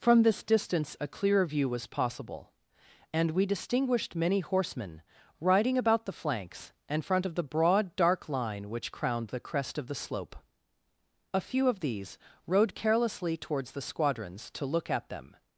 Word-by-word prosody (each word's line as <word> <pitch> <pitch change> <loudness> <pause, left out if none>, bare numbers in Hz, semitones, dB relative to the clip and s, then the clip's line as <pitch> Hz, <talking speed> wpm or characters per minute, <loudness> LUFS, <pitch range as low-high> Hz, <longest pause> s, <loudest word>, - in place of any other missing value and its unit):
From 235 -1 +8
this 225 -3 +4
distance 175 -8 +1
a 145 - -3
clearer 200 +4 +3
view 145 -4 0
was 120 -1 -3
possible, 120 0 -4 0.6
and 165 +1 +2
we 185 +5 +2
distinguished 245 +4 0
many 170 +4 +2
horsemen 125 - -3 0.4
riding 200 +9 +4
about 225 -3 +3
the 195 - -7
flanks 110 - -5 0.2
and 155 +1 -1
front 185 0 +1
of 170 - -5
the 175 - 0
broad 170 +6 +2
dark 180 -2 +3
line 110 -7 -3
which 120 0 -5
crowned 120 -2 -2
the 125 - -5
crest 140 0 -4
of 140 -5 -5
the 145 - -4
slope. - - -6 1.0
A 190 - +3
few 260 +6 0
of 230 -7 +2
these 105 - -4 0.3
rode 195 +3 +3
carelessly 220 -7 +1
towards 140 -5 -4
the 140 - -6
squadrons 115 - -2
to 140 - -6
look 165 +5 -1
at - - -2
them. - - -11
165 Hz, 170 wpm, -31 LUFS, 135-200 Hz, 1.0 s, From